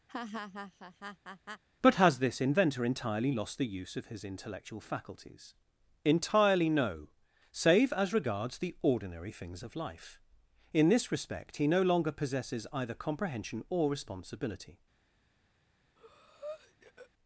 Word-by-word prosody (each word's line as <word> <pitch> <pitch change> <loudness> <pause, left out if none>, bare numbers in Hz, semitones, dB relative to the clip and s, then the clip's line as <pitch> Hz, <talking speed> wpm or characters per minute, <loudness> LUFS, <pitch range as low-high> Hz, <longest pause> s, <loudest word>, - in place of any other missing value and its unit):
But 260 -1 +9
has 175 -8 +6
this 130 0 -1
inventor 140 -3 +3
entirely 120 0 -1
lost 105 -7 -5
the 140 - -1
use 95 -3 -10
of - - -7
his 110 -3 -12
intellectual 95 -2 -11
faculties?" - - -12 0.5
"Entirely, 175 +3 +5
no; 110 - 0 0.4
save 205 +11 +5
as 195 +1 -1
regards 125 - -2
the 180 -2 -5
ordinary 105 - -1
things 90 -1 -13
of - - -14
life. - - -10 0.5
In 155 +1 +6
this 235 +1 +3
respect 155 - -6
he 145 - +1
no 180 +5 +4
longer 175 -4 +2
possesses 130 -6 -5
either 130 -5 -5
comprehension 125 - -6
or 165 -5 +1
responsibility. 135 -11 -8
140 Hz, 115 wpm, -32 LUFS, 110-170 Hz, 0.5 s, But